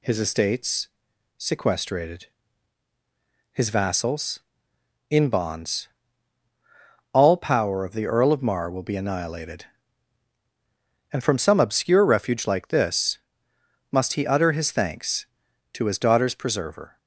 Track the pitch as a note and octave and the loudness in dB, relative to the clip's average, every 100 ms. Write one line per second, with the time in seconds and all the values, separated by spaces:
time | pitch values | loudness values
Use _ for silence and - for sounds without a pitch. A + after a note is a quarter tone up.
0 | - A2 G#2+ - G2+ B2 - - - _ | -2 -2 0 2 0 0 -4 -8 -8 _
1 | _ _ _ _ - - B2 F2 - F#2 | _ _ _ _ -8 -2 -2 -2 -6 -6
2 | E2 E2+ - _ _ _ _ _ _ _ | -8 -12 -18 _ _ _ _ _ _ _
3 | _ _ _ _ _ - A2 G#2+ F#2+ - | _ _ _ _ _ -4 0 0 0 -2
4 | A#2 D3 - - _ _ _ _ _ _ | -4 -4 -8 -12 _ _ _ _ _ _
5 | _ D3+ D3 G#2 E2+ D#2+ E2+ - - _ | _ 2 2 0 -2 -8 -8 -8 -10 _
6 | _ _ _ _ _ _ _ - _ _ | _ _ _ _ _ _ _ -20 _ _
7 | _ C3+ D3 F3 - A#2 G#2 F#2+ F#2 A2 | _ 6 6 6 2 0 2 -2 -4 -4
8 | G#2 A#2 C3+ C#3+ B2 F#2 E2+ F#2 F2+ G2 | 0 2 4 2 0 -2 -4 -6 -6 -4
9 | G2+ F#2 E2+ E2 E2 D#2+ - _ _ _ | -4 -4 -6 -8 -10 -14 -16 _ _ _
10 | _ _ _ _ _ _ _ _ _ _ | _ _ _ _ _ _ _ _ _ _
11 | _ C3 C3+ C3+ - G3+ A2+ - - F#3 | _ -2 2 2 4 4 2 0 2 4
12 | F#3+ G#2+ - A#2+ - F#2+ - D#3 F2+ - | 6 4 2 -4 -2 -4 0 0 0 -2
13 | - - _ _ _ _ _ _ _ C3+ | -4 -8 _ _ _ _ _ _ _ 0
14 | - - C3+ C#3+ E3 D3+ D3+ - F2+ D#2+ | 0 -4 0 2 2 0 -2 -2 -2 -4
15 | - - - _ _ _ _ - G#2+ F#2+ | -8 -8 -10 _ _ _ _ -6 -4 0
16 | A#2+ A#2 B2 - B2 G#2 D#2 D2+ D#2 _ | 2 4 2 -4 -6 -6 -8 -12 -18 _